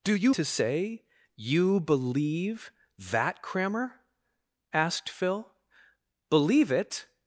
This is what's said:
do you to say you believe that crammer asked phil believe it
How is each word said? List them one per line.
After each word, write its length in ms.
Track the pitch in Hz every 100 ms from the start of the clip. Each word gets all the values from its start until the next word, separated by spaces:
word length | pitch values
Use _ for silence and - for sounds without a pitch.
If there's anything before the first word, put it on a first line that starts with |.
do 120 | -
you 180 | 208 233
to 140 | 254
say 600 | 147 - 110 147 202 226 _ _ _
you 460 | - 110 156 185 196
believe 880 | 160 143 127 131 147 160 190 226 - _ _ _
that 440 | 92 113 135 -
crammer 600 | - 185 190 214 254 - _ _ _ _ _ _ _
asked 340 | 156 165 - -
phil 460 | - 185 202 233 _ _ _ _ _ _ _ _
believe 400 | 156 147 285 220
it 380 | 135 214 - - _